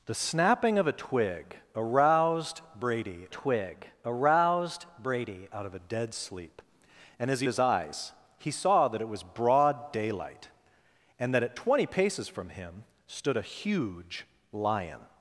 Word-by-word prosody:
The 115 - -5
snapping 220 +6 +3
of 195 - +2
a - - +3
twig - - -3 0.2
aroused 160 +7 +3
Brady 110 -7 -4
twig - - -4 0.2
aroused 170 +7 +3
Brady 115 -7 -5
out 100 -1 -8
of 95 -1 -11
a - - -10
dead 115 +5 -6
sleep, 95 -8 -10 0.6
and 120 +2 -2
as 135 -2 0
he 135 - +1
his 125 0 -1
eyes, 125 0 0 0.2
he 150 - -6
saw 185 +1 +4
that 110 -2 -6
it 110 - -5
was 105 -4 -9
broad 140 +9 +3
daylight 110 -3 -5 0.7
and 125 +1 -2
that 125 -1 +4
at - - -6
twenty 270 +5 +2
paces 190 +1 -1
from 90 - -10
him 90 +5 -14 0.2
stood - - -3
a - - 0
huge 95 - -5 0.3
lion. 105 -5 -3
120 Hz, 150 wpm, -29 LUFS, 105-160 Hz, 0.7 s, saw